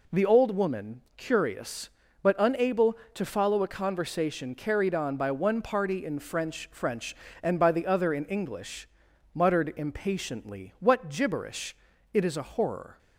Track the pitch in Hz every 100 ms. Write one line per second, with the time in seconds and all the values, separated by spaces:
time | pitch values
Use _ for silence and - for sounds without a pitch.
0 | _ 170 196 233 254 196 185 113 104 123
1 | _ - - 233 139 98 113 - - _
2 | _ _ 196 196 214 262 247 233 226 226
3 | - - 196 208 202 208 190 - 196 180
4 | 165 - 156 - 127 127 214 214 190 170
5 | 147 139 139 135 196 226 - 208 196 190
6 | 165 143 - 170 160 - - - 151 117
7 | - - - - 170 180 170 170 180 185
8 | 175 143 147 202 170 92 101 - - _
9 | _ _ _ 160 180 175 156 - 147 -
10 | 196 190 - 117 104 101 95 _ 202 247
11 | 165 147 262 143 107 - - - _ _
12 | _ 214 180 151 131 - 180 92 - -
13 | _